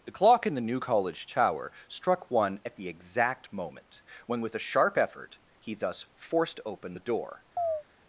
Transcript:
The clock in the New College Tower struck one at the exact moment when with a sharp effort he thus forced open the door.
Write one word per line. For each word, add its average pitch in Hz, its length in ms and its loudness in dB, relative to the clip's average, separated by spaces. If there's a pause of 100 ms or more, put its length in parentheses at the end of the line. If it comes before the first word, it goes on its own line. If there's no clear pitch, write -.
The 120 60 -12
clock 220 360 6
in 165 80 0
the 127 60 0
New 120 200 0
College 101 480 0
Tower 85 460 2 (160)
struck - 420 -2
one 101 320 2
at - 120 -10
the 95 120 -8
exact 117 640 -2
moment 82 520 -12 (240)
when 117 140 -2
with 110 120 -4
a 110 60 -6
sharp 147 360 2
effort - 440 -2 (200)
he 110 140 -8
thus 95 400 -4
forced 160 540 -2
open 92 280 -10
the 90 80 -10
door. 98 440 -4 (640)